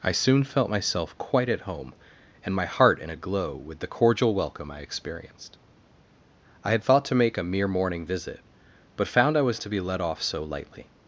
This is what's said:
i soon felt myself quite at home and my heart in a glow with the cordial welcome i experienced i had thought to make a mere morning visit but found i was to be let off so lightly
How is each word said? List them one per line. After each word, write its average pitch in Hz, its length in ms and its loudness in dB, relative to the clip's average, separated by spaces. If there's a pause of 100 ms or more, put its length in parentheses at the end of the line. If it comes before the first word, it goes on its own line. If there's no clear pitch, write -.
i - 80 2
soon 135 320 4
felt 131 280 0
myself 98 480 -2
quite 123 320 0
at 104 120 -2
home 69 320 -8 (500)
and 98 100 -2
my 92 100 0
heart 90 360 4
in 78 100 -10
a 82 60 -8
glow 87 380 -4
with 73 260 -12
the - 60 -4
cordial 117 480 2
welcome 78 360 -4
i 71 100 -12
experienced - 760 -12 (1040)
i 101 60 -2
had 110 120 2
thought 135 240 4
to - 80 -2
make 120 220 4
a 92 80 -2
mere 95 240 0
morning 92 380 0
visit 87 340 -6 (560)
but - 120 0
found 143 280 4
i 147 60 4
was 123 180 0
to - 80 -10
be 104 120 0
let 90 200 -2
off 82 200 -2
so 80 220 -4
lightly 73 460 -10 (180)